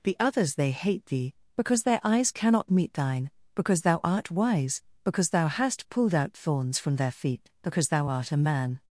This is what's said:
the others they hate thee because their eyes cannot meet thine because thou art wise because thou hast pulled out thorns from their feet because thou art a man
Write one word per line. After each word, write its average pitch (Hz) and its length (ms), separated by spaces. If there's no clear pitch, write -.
the 190 160
others 226 360
they 139 160
hate 185 360
thee 131 260
because 233 280
their 240 200
eyes 233 280
cannot 226 400
meet 185 220
thine 135 360
because 185 260
thou 170 220
art 185 280
wise 175 500
because 185 260
thou 165 180
hast 240 420
pulled 226 260
out 151 180
thorns 131 460
from 143 160
their 131 160
feet - 380
because 165 280
thou 147 200
art 127 240
a 151 40
man 139 440